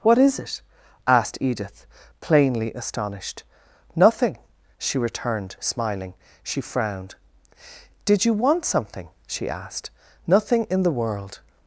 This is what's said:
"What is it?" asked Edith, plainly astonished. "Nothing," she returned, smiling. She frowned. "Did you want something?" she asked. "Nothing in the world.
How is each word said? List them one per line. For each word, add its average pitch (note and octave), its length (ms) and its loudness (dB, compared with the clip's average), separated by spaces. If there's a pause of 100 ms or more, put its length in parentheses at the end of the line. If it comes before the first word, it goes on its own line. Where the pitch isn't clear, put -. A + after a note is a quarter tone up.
"What A3+ 160 4
is C4+ 220 4
it?" - 220 -10 (460)
asked B2 340 4
Edith, A#2 440 -4 (360)
plainly C3 520 2
astonished. G#2 720 -8 (520)
"Nothing," F#3+ 420 4 (400)
she - 200 -4
returned, A2 640 -4
smiling. G2 540 -4 (300)
She - 180 -6
frowned. G2+ 540 -6 (920)
"Did G3+ 180 4
you A3+ 100 4
want C4+ 300 2
something?" G2+ 460 -4 (160)
she - 240 -6
asked. - 400 -10 (360)
"Nothing G#3+ 440 2
in F#3 140 0
the F3 80 2
world. G#2+ 480 -4 (260)